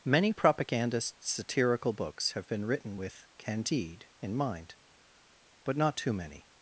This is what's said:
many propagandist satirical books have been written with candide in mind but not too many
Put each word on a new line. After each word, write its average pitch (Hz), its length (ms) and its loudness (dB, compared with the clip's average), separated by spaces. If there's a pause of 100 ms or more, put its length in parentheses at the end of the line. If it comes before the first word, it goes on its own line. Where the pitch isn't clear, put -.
many 175 300 4
propagandist 120 880 2
satirical 120 680 2
books 90 380 -4
have - 180 -6
been 104 160 -2
written 110 340 -4
with 95 300 -8 (120)
candide 110 680 -4 (160)
in 107 140 -4
mind 98 400 -4 (880)
but 135 120 0
not 151 220 2
too 123 160 -2
many 78 340 -8 (140)